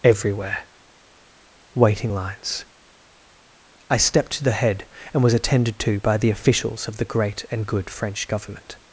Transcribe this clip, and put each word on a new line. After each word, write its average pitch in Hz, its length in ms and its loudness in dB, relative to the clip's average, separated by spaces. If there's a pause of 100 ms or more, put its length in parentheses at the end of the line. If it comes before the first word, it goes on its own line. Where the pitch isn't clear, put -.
Everywhere 101 640 2 (1040)
waiting 110 380 2
lines. 95 560 -8 (1300)
I 131 60 2
stepped - 360 2
to - 100 -8
the 131 100 2
head 104 320 0 (280)
and 127 100 4
was 120 100 6
attended 117 480 2
to 104 180 0
by 107 180 0
the 113 140 2
officials - 580 0
of 107 80 -12
the 113 80 -2
great 107 460 -2
and 110 160 -4
good 98 240 -4
French - 360 -8
Government. - 500 -8 (160)